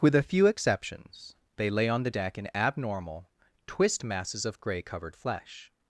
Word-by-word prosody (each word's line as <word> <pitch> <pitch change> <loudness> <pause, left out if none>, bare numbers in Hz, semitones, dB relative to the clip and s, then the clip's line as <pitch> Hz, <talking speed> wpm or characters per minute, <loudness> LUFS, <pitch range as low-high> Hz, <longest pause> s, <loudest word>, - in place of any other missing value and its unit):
With 150 -1 +7
a 145 - +7
few 190 +6 +6
exceptions, 125 - -2 0.2
they 105 -1 +1
lay 110 +2 +2
on 120 +2 +1
the 125 - 0
deck 100 -4 -3
in 100 -1 -7
abnormal, 100 - -2 0.4
twist 200 -4 +2
masses 100 -1 -3
of 110 -3 -5
gray 90 -3 -4
covered - - -10
flesh. - - -7
110 Hz, 175 wpm, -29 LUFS, 100-140 Hz, 0.4 s, With